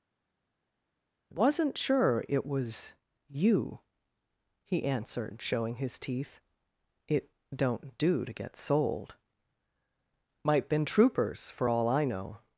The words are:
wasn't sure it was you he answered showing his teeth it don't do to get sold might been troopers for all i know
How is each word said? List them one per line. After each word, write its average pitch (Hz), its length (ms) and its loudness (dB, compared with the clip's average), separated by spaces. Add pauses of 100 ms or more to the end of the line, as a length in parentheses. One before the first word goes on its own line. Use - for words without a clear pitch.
(1300)
wasn't 277 440 2
sure 180 500 2
it 139 180 0
was 131 480 -4 (360)
you 156 500 0 (840)
he - 200 -2
answered 123 580 -4
showing 117 340 -2
his 123 220 -6
teeth 131 420 -6 (680)
it - 220 0 (240)
don't 131 440 -2
do 147 280 2
to 110 80 -10
get - 220 -10
sold - 600 -2 (1300)
might 147 260 2
been 151 180 0
troopers - 640 2
for 120 200 0
all 117 180 2
i 139 180 2
know 101 340 -4 (180)